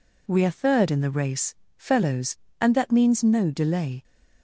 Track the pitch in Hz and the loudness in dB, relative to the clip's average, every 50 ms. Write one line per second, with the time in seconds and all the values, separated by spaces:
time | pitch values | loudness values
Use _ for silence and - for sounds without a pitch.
0 | _ _ _ _ _ - 180 185 180 185 160 _ - 269 277 247 202 160 147 139 | _ _ _ _ _ -2 0 2 2 0 -2 _ 0 0 2 2 2 2 0 -2
1 | 143 139 139 147 143 135 131 131 - - - - - _ _ _ - - 269 247 | -2 -2 -2 -2 -4 -2 -4 -4 -6 -8 -10 -16 -20 _ _ _ -2 0 0 2
2 | 190 147 131 127 127 - - _ - - - _ 233 233 233 262 247 - 233 240 | 2 0 -2 -4 -6 -8 -10 _ -20 -20 -6 _ 0 2 2 0 0 2 2 2
3 | 240 240 240 - 233 220 220 233 202 160 143 - 156 156 170 180 165 135 127 131 | 4 2 2 2 2 0 2 2 0 -2 -2 -2 -2 -2 -2 -2 -4 -6 -8 -10
4 | _ _ _ _ _ _ _ _ | _ _ _ _ _ _ _ _